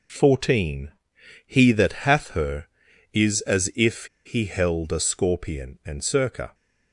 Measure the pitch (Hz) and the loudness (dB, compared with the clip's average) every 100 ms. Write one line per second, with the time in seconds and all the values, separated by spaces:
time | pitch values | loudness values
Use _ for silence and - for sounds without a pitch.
0 | _ - 143 131 - 123 82 69 69 _ | _ 2 4 4 2 0 0 -6 -12 _
1 | _ _ - - _ 135 127 107 90 - | _ _ -20 -20 _ 4 6 6 2 0
2 | 143 143 - 85 71 71 - _ _ _ | 0 0 0 -4 -4 -6 -12 _ _ _
3 | _ 107 107 104 - 98 90 - 113 - | _ 2 2 0 -2 -2 -2 2 0 0
4 | - _ - 120 104 - 87 82 80 80 | -18 _ -6 -4 -4 -2 0 0 -4 -4
5 | - - 92 87 - 73 65 - - 73 | -4 -2 0 0 -4 -10 -10 -14 -12 -8
6 | - 139 127 - 62 _ _ _ _ | -2 -2 -2 -6 -14 _ _ _ _